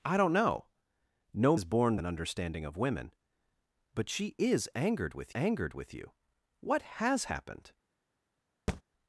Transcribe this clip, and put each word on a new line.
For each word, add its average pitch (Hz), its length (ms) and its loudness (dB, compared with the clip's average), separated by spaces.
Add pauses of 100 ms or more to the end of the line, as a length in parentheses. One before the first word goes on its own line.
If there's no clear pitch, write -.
"I 165 140 0
don't 185 160 6
know. 208 340 2 (640)
No 135 220 6
is 107 100 2
born 113 340 4
an 85 80 -2
understanding 82 600 -4
of 76 120 -8
women" 101 360 -2 (840)
"But 110 140 -4
she 202 280 -6
is 208 380 2
angered 123 380 -2
with 67 220 -10
angered 139 380 -2
with - 200 -10
you. - 200 -14 (480)
What 285 220 -2
has 247 420 -2
happened?" - 480 -8 (1400)